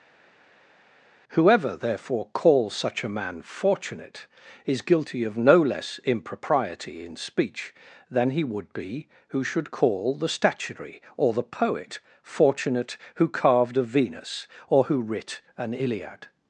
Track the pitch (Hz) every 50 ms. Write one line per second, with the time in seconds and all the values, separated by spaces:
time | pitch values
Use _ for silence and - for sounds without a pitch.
0 | _ _ _ _ _ _ _ _ _ _ _ _ _ _ _ _ _ _ _ _
1 | _ _ _ _ _ _ - 165 160 190 233 226 151 117 90 78 - 117 107 95
2 | - - 131 110 101 _ _ - - 170 147 131 113 101 - - - 117 - -
3 | - 110 101 107 98 90 87 82 - - - - - 196 190 180 - - 110 82
4 | - - - - - _ _ - - - - - _ - 135 123 - - 175 160
5 | 151 - - 127 113 110 104 117 117 131 160 170 156 127 101 80 - - - -
6 | _ 139 123 107 - - 127 - - - 156 135 117 90 85 - - - 80 82
7 | 85 85 82 - - - _ - 147 - - - - - _ - - - - -
8 | _ _ 123 123 120 131 131 170 156 127 104 104 90 _ _ - 85 92 110 151
9 | 156 _ _ _ _ _ - 135 131 - - 170 151 - - - 156 123 101 92
10 | 101 123 143 147 160 156 - - - 185 - - - - - - 73 71 - -
11 | _ - _ - 151 120 107 120 - _ - - 233 226 139 78 - - - -
12 | _ _ _ _ _ - - - 160 139 135 - - 143 127 123 123 - - -
13 | - - _ - 165 165 - - - 143 123 123 123 120 123 135 127 113 113 143
14 | 127 110 120 - - - - - - _ - - - _ 156 139 127 - 156 131
15 | 113 107 110 95 - - - - _ _ _ - 123 113 120 127 135 127 117 95
16 | 85 - - _ - - _ _ _